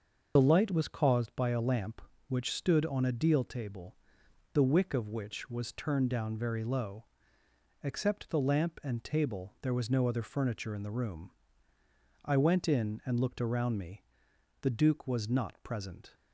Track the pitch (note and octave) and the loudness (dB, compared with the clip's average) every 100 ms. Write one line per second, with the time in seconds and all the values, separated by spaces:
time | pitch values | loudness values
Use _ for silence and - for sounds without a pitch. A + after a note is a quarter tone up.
0 | _ _ _ C#3+ C3 E3+ G#3+ E3+ - - | _ _ _ 4 6 6 4 0 -2 2
1 | C#3+ B2 A#2 - B2 A#2+ A#2+ B2 G2 - | 4 4 0 -2 -2 0 0 0 -2 -10
2 | - _ _ B2+ - - - D#3+ D3 C3 | -18 _ _ -4 -4 -2 2 2 2 0
3 | B2+ A#2+ D#3+ D3+ A#2+ B2 G#2+ G2 F2 - | 0 2 4 2 2 -6 -8 -10 -14 -18
4 | _ _ _ _ _ D3 C3 D#3+ F#3+ C3 | _ _ _ _ _ 2 4 4 2 -2
5 | G#2 A2 G#2 - - A#2+ A#2+ - - C#3 | -4 -6 -8 -10 -8 -6 -6 -6 -2 0
6 | B2+ A#2+ A2 G#2+ A#2 A2+ A2 C3 G#2 G#2 | 2 0 -2 -2 -2 -2 -2 -2 -4 -8
7 | - _ _ _ _ _ _ _ C#3+ - | -16 _ _ _ _ _ _ _ -8 -2
8 | G3+ G#3 - D#3 C3 C#3+ E3 - C#3 A#2+ | -2 -2 -2 0 2 2 0 -4 -6 -4
9 | - D#3 C#3+ G2+ F#2+ _ C3 B2 A2+ C3 | -2 0 0 -2 -10 _ -2 -2 2 2
10 | B2 A#2 A2 - C3 A2 A2+ G#2 G2+ A#2 | 2 0 -4 -2 -2 -2 -6 -6 -6 -4
11 | A#2 E2 F2+ _ _ _ _ _ _ _ | -4 -6 -14 _ _ _ _ _ _ _
12 | _ _ - C#3 D3+ F3+ F3 C3+ G#2+ G#2+ | _ _ 0 2 2 2 2 0 0 -4
13 | - A#2+ B2+ - A#2 A#2+ A#2+ G#2+ F2 G2 | -2 0 0 -2 -2 0 -2 -2 -6 -12
14 | _ _ _ _ _ _ C3+ A2+ D#3 D3 | _ _ _ _ _ _ -4 4 2 2
15 | - B2 G#2 B2+ G2+ - - A2 G2 E2+ | -2 -4 0 0 -2 -8 -8 -8 -6 -12
16 | - _ _ | -18 _ _